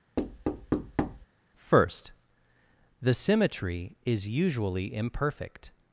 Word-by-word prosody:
First: -, -, +4 dB, 0.9 s
the 125 Hz, +1 st, +4 dB
symmetry 110 Hz, -, +2 dB
is 110 Hz, -5 st, 0 dB
usually 110 Hz, -, 0 dB
imperfect. 130 Hz, +6 st, -4 dB
120 Hz, 60 wpm, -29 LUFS, 100-145 Hz, 0.9 s, First